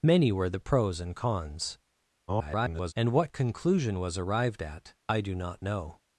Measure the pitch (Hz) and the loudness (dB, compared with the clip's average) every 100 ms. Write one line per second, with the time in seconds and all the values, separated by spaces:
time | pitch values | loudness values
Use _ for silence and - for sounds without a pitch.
0 | 151 180 131 95 92 92 - 135 104 85 | 6 6 6 4 0 -2 2 2 2 -2
1 | 90 85 127 101 78 78 - - _ _ | -6 -4 -2 -2 -4 -8 -8 -10 _ _
2 | _ _ - 98 76 104 120 82 87 117 | _ _ -4 -2 0 -2 -2 -2 -4 0
3 | 117 131 170 - 123 - 170 190 123 95 | 2 2 0 -2 -2 0 2 2 2 -2
4 | 90 87 90 110 123 107 78 76 - _ | -2 -4 -2 0 0 -4 -10 -10 -16 _
5 | - 110 98 92 90 87 95 104 82 - | -4 -2 -2 -4 -4 -4 -4 -4 -6 -14
6 | _ | _